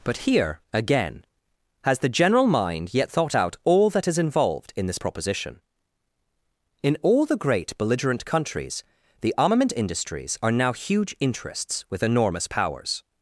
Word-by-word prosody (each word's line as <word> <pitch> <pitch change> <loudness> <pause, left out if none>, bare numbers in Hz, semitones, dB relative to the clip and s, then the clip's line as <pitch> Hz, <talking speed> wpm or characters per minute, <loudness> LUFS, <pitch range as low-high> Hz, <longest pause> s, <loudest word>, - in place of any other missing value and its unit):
But - - -2
here, - - +1
again, - - 0 0.6
has 135 -1 +2
the 140 - +1
general 200 - +5
mind 85 - 0
yet 135 +2 +1
thought 165 -4 0
out - - +1
all 195 +5 +6
that 200 -2 -1
is 175 -1 +1
involved 160 -4 0
in 100 - -3
this 90 - -4
proposition? - - -5 1.2
In 145 +2 +2
all 290 +6 +5
the 305 -1 0
great 135 -2 -1
belligerent 125 +3 -1
countries 145 - -3 0.4
the - - 0
armament 250 +3 +4
industries 100 -7 -4
are 115 - +3
now 125 +1 +2
huge 200 - -2
interests 130 -5 -3
with - - -5
enormous 110 -7 +2
powers. - - -3
135 Hz, 150 wpm, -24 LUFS, 115-185 Hz, 1.2 s, all